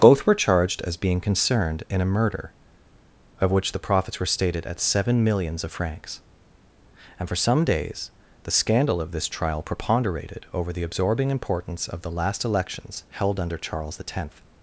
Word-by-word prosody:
Both 140 - +10
were 210 - +8
charged 95 - +3
as 85 0 -5
being 90 -1 +1
concerned 95 -4 +2
in 95 -1 0
a 95 +1 +1
murder, 110 +2 -1 0.8
of 95 -1 +3
which 95 0 +2
the - - -7
profits 95 -2 +1
were 90 - 0
stated 85 -3 0
at 85 0 -8
seven 115 +6 +3
millions 90 -7 0
of 80 - -6
francs; 80 -3 -7 1.0
and 90 -1 -5
for - - -3
some 120 - +4
days - - -2 0.3
the - - +2
scandal 115 -4 +3
of 80 - -5
this - - -1
trial 80 -2 -3
preponderated 110 +1 -2
over 90 -1 -3
the 90 - -6
absorbing 95 +10 0
importance 90 -9 -3
of 85 - -9
the 85 - -7
last 85 +4 -2
elections 100 -6 -3
held 100 0 -1
under 85 -2 -4
Charles 80 -1 -6
X. - - -8
95 Hz, 170 wpm, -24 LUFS, 85-105 Hz, 1.0 s, Both